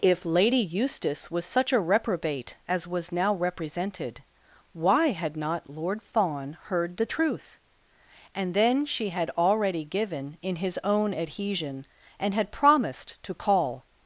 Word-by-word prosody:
If 180 -1 +4
Lady 185 +10 +4
Eustace 200 - -1
was 170 +1 -2
such 255 +9 +2
a 250 - +5
reprobate 170 - 0
as 180 -1 -1
was 175 0 -4
now 185 +4 +2
represented, 175 - -4 0.5
why 200 - +4
had 160 - -4
not 155 0 -3
Lord 170 +9 -4
Fawn 155 -10 -1
heard 175 -2 -2
the 225 - +2
truth? 320 +6 -2 0.7
And 185 -2 -3
then 245 +8 +4
she 230 -8 0
had 170 -3 -2
already 185 -2 +2
given 160 -4 -4
in 185 +1 -3
his 185 +1 -2
own 205 +1 +2
adhesion, 165 -5 -4 0.3
and 200 0 0
had 210 -1 0
promised 285 - +3
to 185 - -7
call. 175 -9 +1
180 Hz, 145 wpm, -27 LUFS, 165-210 Hz, 0.7 s, a